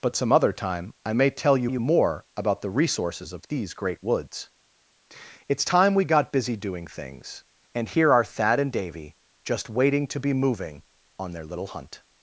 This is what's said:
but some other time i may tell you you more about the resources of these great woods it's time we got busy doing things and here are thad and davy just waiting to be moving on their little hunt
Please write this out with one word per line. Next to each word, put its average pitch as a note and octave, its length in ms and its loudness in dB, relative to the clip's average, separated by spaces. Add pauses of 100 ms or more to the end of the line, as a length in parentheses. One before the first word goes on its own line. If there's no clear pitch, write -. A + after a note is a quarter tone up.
but B2 140 -2
some A#2 160 0
other C3+ 200 6
time F#2 440 -6 (100)
i A2 80 -2
may C3 160 4
tell C#3 260 2
you B2 140 0
you B2+ 140 -2
more A#2 480 2 (100)
about G2+ 260 0
the G2+ 80 -4
resources F#2+ 600 -2
of F2 140 -14
these A#2+ 280 -6
great F#2 280 -4
woods F#2 480 -4 (960)
it's - 180 0
time F#3+ 320 4
we G3 120 2
got D3+ 260 2
busy A#2+ 240 0
doing F2+ 300 -6
things - 580 -14 (300)
and A#2 160 -4
here D#3+ 200 4
are B2 140 6
thad A2+ 340 2
and C#3+ 140 -2
davy D#2+ 440 -6 (280)
just - 240 -4
waiting C3+ 380 2
to C3+ 140 -8
be C#3 120 -2
moving F#2 500 -2 (360)
on F#2 140 -8
their E2+ 120 -10
little F2 220 -6
hunt C#2+ 340 -14 (220)